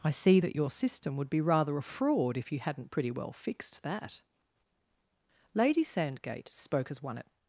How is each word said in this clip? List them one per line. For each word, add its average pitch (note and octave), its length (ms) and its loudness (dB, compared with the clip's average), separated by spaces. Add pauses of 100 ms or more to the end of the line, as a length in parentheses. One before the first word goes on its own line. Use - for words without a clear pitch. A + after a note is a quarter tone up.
"I D#3 80 4
see F#3+ 280 6
that C#3+ 180 2
your D3 160 0
system - 460 -2
would C#3 120 -4
be D#3 120 2
rather D#3 360 4
a C#3 40 -2
fraud C3+ 560 0
if - 140 -6
you C#3+ 80 -2
hadn't C#3+ 320 -6
pretty B2 200 0
well - 220 -6
fixed - 500 -8
that!" - 380 -8 (1300)
Lady D4 300 4
Sandgate C3+ 680 -4
spoke - 360 -2
as C#3+ 120 -8
one B2+ 160 -8
at - 100 -12 (200)